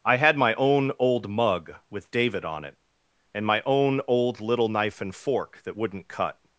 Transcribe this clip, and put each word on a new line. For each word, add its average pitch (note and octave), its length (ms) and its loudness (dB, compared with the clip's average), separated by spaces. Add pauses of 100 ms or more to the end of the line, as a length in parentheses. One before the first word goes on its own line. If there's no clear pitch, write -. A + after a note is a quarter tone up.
I A#2+ 140 4
had D3+ 180 4
my B2 200 4
own C#3 420 2
old B2 320 2
mug F#2+ 440 0 (180)
with G2+ 180 -10
David A#2 340 -2
on D#2 220 -8
it, C#2 100 -16 (600)
and G#2+ 100 -4
my G#2+ 200 2
own C3+ 420 2
old B2 340 0
little A#2 260 2
knife G#2+ 320 -2
and F#2+ 140 -8
fork - 500 -6
that F#2 140 -10
wouldn't G2+ 320 -8
cut. - 320 -6 (180)